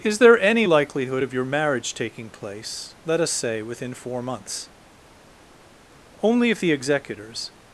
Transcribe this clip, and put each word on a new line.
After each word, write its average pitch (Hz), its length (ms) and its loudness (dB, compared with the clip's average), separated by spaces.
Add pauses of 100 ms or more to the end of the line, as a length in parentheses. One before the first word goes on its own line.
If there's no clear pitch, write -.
'Is 214 140 0
there 233 220 10
any 220 260 2
likelihood 139 640 2
of 123 100 -4
your 127 140 -2
marriage 143 480 -2
taking 113 360 -8
place, - 680 -14 (100)
let 165 160 0
us 156 100 -2
say, 113 300 -4
within 120 320 -10
four 123 280 -8
months? 123 460 -10 (1500)
'Only 240 300 2
if 220 100 0
the 170 140 2
executors 123 840 -4 (180)